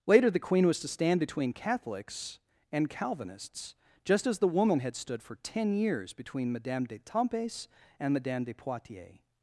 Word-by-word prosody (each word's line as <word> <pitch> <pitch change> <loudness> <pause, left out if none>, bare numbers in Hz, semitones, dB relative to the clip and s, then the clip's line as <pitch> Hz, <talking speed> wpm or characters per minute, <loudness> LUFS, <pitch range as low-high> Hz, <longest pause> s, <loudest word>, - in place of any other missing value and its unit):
Later, 225 +4 +10
the 180 - +2
queen 185 0 +5
was 165 -3 +5
to - - -6
stand 170 +4 +3
between 145 -5 -1
Catholics 240 - -4 0.3
and 150 0 +1
Calvinists, 95 -7 -7 0.3
just 200 +5 +4
as 235 -6 +1
the 195 - +5
woman 185 -2 +4
had 125 -1 -5
stood 120 -4 -6
for 110 - -13
ten 220 -2 -1
years 200 - 0
between 125 -1 -4
Madame 130 +2 -3
d'Etampes 230 - -3 0.3
and 140 0 +1
Madame 130 -2 -1
de 120 -1 -8
Poitiers. - - -10
155 Hz, 165 wpm, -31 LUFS, 125-210 Hz, 0.3 s, Later